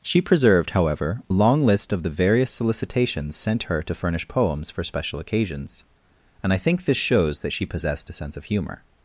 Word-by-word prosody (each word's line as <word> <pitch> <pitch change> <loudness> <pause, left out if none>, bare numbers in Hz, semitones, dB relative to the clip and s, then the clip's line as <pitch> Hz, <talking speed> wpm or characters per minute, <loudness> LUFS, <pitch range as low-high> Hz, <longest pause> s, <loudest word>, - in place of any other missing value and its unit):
She 175 - +3
preserved, 120 - +4
however, 80 - -1
a 95 - 0
long 115 +10 +4
list 105 -3 +3
of 95 -5 -1
the 85 - -3
various 105 - +3
solicitations 115 -8 -1
sent 110 +6 0
her 80 -4 -3
to - - -5
furnish 85 -1 -4
poems 75 +1 -1
for - - -6
special - - -5
occasions, 90 -11 -4 0.6
and 95 - +1
I 95 - +3
think 175 - 0
this 140 -6 +2
shows 75 -4 +2
that - - -4
she - - -2
possessed - - -4
a - - +1
sense 75 +1 -9
of 70 - -13
humor. 105 -3 -5
95 Hz, 200 wpm, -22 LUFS, 80-120 Hz, 0.6 s, preserved